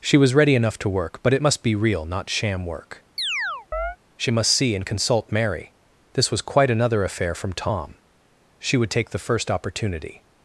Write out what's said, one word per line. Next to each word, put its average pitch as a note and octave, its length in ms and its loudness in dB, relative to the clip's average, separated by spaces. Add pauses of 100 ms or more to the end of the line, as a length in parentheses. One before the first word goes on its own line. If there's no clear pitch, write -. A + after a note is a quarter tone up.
She - 160 4
was C3+ 160 6
ready D3 220 6
enough A2+ 240 2
to A2 100 -2
work, F#2 320 -4
but B2+ 120 4
it C3+ 100 0
must C#3+ 220 0
be A2+ 120 2
real, G2+ 320 0
not F2+ 240 -6
sham F#2+ 340 -4
work. - 400 -10 (1120)
She - 140 -2
must A2+ 220 2
see A#2+ 240 2
and F#2 100 -6
consult - 460 -2
Mary! G#2+ 420 -2 (400)
This B2+ 160 0
was G#2+ 100 0
quite C#3 300 4
another A2+ 340 2
affair F2 300 -2
from G2 180 -6
Tom! F2 440 -4 (640)
She - 200 0
would A#2 120 2
take A2+ 200 0
the G#2 80 -6
first - 320 -2
opportunity. F#2+ 760 -4 (200)